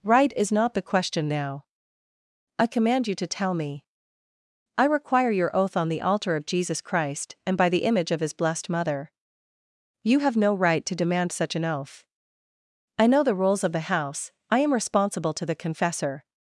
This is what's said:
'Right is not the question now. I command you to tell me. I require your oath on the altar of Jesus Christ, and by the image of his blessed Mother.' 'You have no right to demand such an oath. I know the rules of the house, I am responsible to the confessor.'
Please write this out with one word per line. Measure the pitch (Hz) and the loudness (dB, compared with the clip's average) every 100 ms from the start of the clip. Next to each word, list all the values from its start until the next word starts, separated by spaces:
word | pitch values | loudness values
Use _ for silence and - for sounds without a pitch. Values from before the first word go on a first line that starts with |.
'Right | 202 240 277 | 4 4 4
is | - 208 | 2 0
not | 208 233 | 2 2
the | - | -2
question | - 190 - 175 151 | 0 0 0 -2 -2
now. | 147 139 139 _ _ _ _ _ _ _ _ _ - | -2 -4 -8 _ _ _ _ _ _ _ _ _ -2
I | |
command | 233 247 220 262 226 | 0 2 2 2 0
you | |
to | 185 170 | -4 -6
tell | - 190 | -4 -2
me. | 175 147 143 _ _ _ _ _ _ _ _ _ | -2 -4 -8 _ _ _ _ _ _ _ _ _
I | - | 0
require | 277 294 - 254 254 | 2 2 2 2 2
your | 196 175 | 2 2
oath | 185 190 185 | 2 0 0
on | 165 | -2
the | 160 | 0
altar | - 208 190 | 0 0 0
of | 156 151 | -2 0
Jesus | 180 175 160 | -2 -2 -4
Christ, | - 180 147 143 - - | -2 -2 -2 -6 -12 -8
and | - | -4
by | 190 180 | 2 2
the | 175 | 2
image | 220 208 165 | 2 0 0
of | 156 | -2
his | 156 | -2
blessed | - 165 160 - | 0 -2 -2 -4
Mother.' | 170 170 143 147 _ _ _ _ _ _ _ _ _ | -2 -2 -4 -8 _ _ _ _ _ _ _ _ _
'You | 214 277 | 0 2
have | 285 | 2
no | 220 208 | 2 2
right | 196 180 160 - | 2 2 2 -2
to | |
demand | 170 175 180 175 | -2 0 0 -2
such | - 160 | -2 -4
an | 165 | -2
oath. | 165 147 143 - _ _ _ _ _ _ _ _ _ - | -4 -4 -8 -16 _ _ _ _ _ _ _ _ _ 2
I | |
know | 226 269 | 4 4
the | 277 | 2
rules | 185 190 202 | 2 0 2
of | 185 | 0
the | 160 160 | -2 -2
house, | 180 143 143 - _ _ | -2 -2 -8 -12 _ _
I | 240 | 0
am | 294 | 2
responsible | 254 - 208 196 - 160 | 0 0 0 0 -2 -4
to | 151 | -4
the | 160 | -6
confessor.' | 160 165 160 175 - 147 135 _ _ | -4 -6 -2 -2 -2 -6 -6 _ _